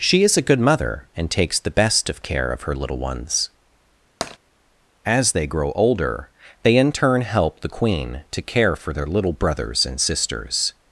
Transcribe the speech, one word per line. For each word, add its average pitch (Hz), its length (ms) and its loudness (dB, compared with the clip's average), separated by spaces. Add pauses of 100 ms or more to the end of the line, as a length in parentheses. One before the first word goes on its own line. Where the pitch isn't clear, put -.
She 185 200 4
is 202 120 4
a 170 60 2
good 135 180 2
mother 117 560 0
and 82 140 -4
takes - 300 0
the - 100 -4
best 107 400 2
of - 140 -8
care 64 280 -2
of 60 120 -8
her 73 120 -2
little 67 220 -4
ones. 64 540 -4 (1500)
As 123 300 2
they 80 120 0
grow 71 280 -2
older, 92 560 0 (320)
they 117 160 6
in 143 160 4
turn 131 260 2
help 101 400 0
the - 80 -6
queen 73 600 -2
to - 120 -8
care 104 340 2
for - 180 -8
their 71 140 -2
little 92 260 0
brothers 69 500 -2
and 65 160 -6
sisters. - 760 -4 (180)